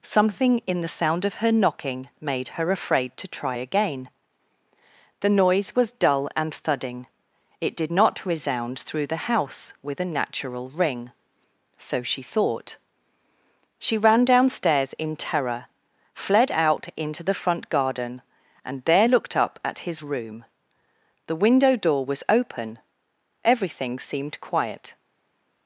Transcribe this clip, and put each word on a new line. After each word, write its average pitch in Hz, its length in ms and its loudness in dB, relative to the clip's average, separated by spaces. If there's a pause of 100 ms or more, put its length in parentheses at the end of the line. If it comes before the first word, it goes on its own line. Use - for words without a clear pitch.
Something 220 600 4
in 180 160 -2
the 165 60 -4
sound 170 380 0
of 202 100 -2
her 226 160 2
knocking 147 580 0 (100)
made 131 400 -4
her 165 120 0
afraid 135 460 0
to - 100 -12
try 127 300 -6
again. 131 540 -4 (1080)
The 208 100 0
noise 196 460 4
was 247 160 2
dull 143 460 2
and 156 180 -2
thudding: 127 520 -4 (520)
it - 160 -4
did 160 180 -4
not 190 360 2
resound 131 540 -2
through 151 260 -4
the 160 180 -6
house - 480 -2 (100)
with 139 160 -8
a 180 140 -4
natural 127 560 -4
ring, 131 440 -2 (680)
so - 240 -4
she 123 200 -6
thought. 135 540 -4 (1040)
She - 180 -2
ran 220 300 6
downstairs 247 720 4
in 156 180 -4
terror, 123 520 -2 (460)
fled 226 380 2
out 156 360 0 (100)
into 156 260 -6
the 190 140 -2
front 170 320 -2
garden, 127 500 -2 (460)
and 131 180 -8
there 185 240 6
looked 247 300 0
up 131 280 0
at - 220 -8
his 165 160 -6
room. 117 440 -8 (840)
The 160 120 -4
window 254 360 6
door 151 280 2
was 135 240 -4
open, 120 520 0 (640)
everything 139 560 0
seemed 143 420 -6
quiet. 120 540 -6 (720)